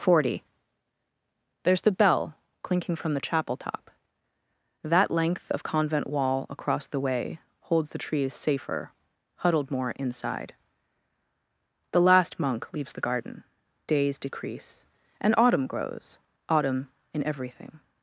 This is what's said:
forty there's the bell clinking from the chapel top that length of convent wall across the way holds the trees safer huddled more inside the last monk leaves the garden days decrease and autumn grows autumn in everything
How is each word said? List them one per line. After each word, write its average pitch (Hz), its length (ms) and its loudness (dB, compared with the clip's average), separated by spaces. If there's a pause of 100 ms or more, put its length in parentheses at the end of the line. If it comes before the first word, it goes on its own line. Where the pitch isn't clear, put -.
forty 160 400 4 (1200)
there's 185 200 4
the 208 100 4
bell 165 420 2 (300)
clinking 180 320 0
from 156 180 -2
the 143 80 0
chapel 160 340 -2
top - 360 -10 (880)
that 170 300 2
length 165 400 0
of - 100 -2
convent 156 460 0
wall 135 420 -2
across 143 380 -4
the 139 120 -4
way 131 400 -2 (200)
holds 160 320 0
the 151 80 -8
trees 139 340 -2
safer - 600 -4 (420)
huddled 160 340 2
more 127 220 -2
inside - 640 -6 (1400)
the 175 100 4
last 185 380 4
monk 131 340 -2
leaves 147 200 -6
the - 80 -8
garden - 420 -4 (420)
days 143 320 2
decrease - 680 -10 (320)
and - 180 2
autumn 202 300 4
grows - 500 -8 (320)
autumn 143 400 0 (240)
in 151 120 -2
everything 143 560 -8 (220)